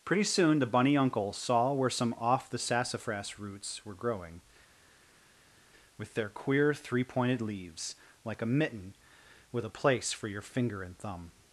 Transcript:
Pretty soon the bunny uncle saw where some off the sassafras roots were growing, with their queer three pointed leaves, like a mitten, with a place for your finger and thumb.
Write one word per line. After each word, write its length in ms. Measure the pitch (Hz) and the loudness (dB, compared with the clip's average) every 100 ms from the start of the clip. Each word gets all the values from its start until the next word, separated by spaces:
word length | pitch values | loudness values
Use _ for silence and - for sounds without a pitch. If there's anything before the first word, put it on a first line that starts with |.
Pretty 200 | - 190 | 2 2
soon 360 | 208 - 165 156 | 2 4 6 6
the 60 | |
bunny 320 | 120 123 131 143 | 4 6 6 6
uncle 340 | 131 117 101 | 4 2 -2
saw 420 | - - 117 127 | -4 2 4 4
where 160 | 139 131 | 2 0
some 260 | - 120 - | 2 -2 0
off 300 | 117 127 - | 2 2 0
the 80 | 120 | -6
sassafras 840 | - 120 - 117 - 104 101 - | 0 0 0 -4 -6 -6 -8 -10
roots 460 | 101 98 - - | -12 -10 -12 -12
were 80 | 104 | -12
growing, 480 | 90 120 104 85 85 _ - - _ - - - - - _ _ - _ - - - | -4 -4 -4 -8 -16 _ -20 -20 _ -20 -20 -20 -20 -20 _ _ -20 _ -20 -20 -14
with 160 | 107 | -4
their 160 | - 104 | -4 -4
queer 440 | - - 139 147 | -4 0 4 4
three 300 | 147 - 123 | 2 -2 -2
pointed 380 | 123 131 123 127 | 0 0 0 0
leaves, 540 | 110 101 87 80 - - - - | -2 -6 -10 -10 -12 -12 -20 -12
like 180 | 113 107 | -10 -4
a 60 | 113 | 0
mitten, 460 | 135 156 113 92 - - - - - _ | 2 0 -4 -14 -18 -20 -20 -20 -20 _
with 140 | 120 | -6
a 60 | 113 | -6
place 420 | - 143 120 - | 0 2 2 -2
for 140 | - 110 | -6 -6
your 160 | 101 | -8
finger 400 | - - 123 101 | -6 -2 -2 -2
and 140 | 92 90 | -10 -10
thumb. 340 | 107 90 85 - _ | -10 -10 -12 -18 _